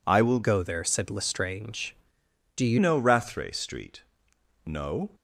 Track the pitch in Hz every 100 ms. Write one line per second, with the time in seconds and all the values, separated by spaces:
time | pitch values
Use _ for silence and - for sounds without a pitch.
0 | - 101 117 123 110 101 90 85 82 -
1 | 101 101 - - 92 95 110 113 - -
2 | _ _ _ _ _ - 123 117 180 156
3 | 120 120 - - - - - 60 50 -
4 | _ _ _ _ _ _ - 76 71 95
5 | 202 _